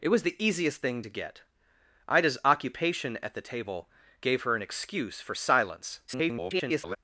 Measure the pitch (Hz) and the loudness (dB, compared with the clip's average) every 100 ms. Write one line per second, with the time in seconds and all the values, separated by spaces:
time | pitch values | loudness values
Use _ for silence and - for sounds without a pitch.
0 | 160 220 170 - 214 180 156 - 127 123 | 4 4 2 0 0 2 0 0 -2 -2
1 | 110 98 82 - _ _ _ _ _ _ | -6 -8 -8 -10 _ _ _ _ _ _
2 | - 160 160 123 139 143 127 - 165 170 | 2 4 4 4 4 4 2 -2 -2 -2
3 | 131 110 107 - - 120 101 90 - _ | -6 -6 -8 -10 -8 -8 -6 -8 -10 _
4 | _ _ 131 127 123 113 98 - - 196 | _ _ 0 0 2 0 -2 -8 -6 -4
5 | 107 - - 104 - 127 98 82 - - | -6 -8 -8 -4 4 4 4 -4 -12 -14
6 | - 131 - 120 90 185 131 151 - - | -10 -2 -2 -2 -2 -2 0 -2 -4 -8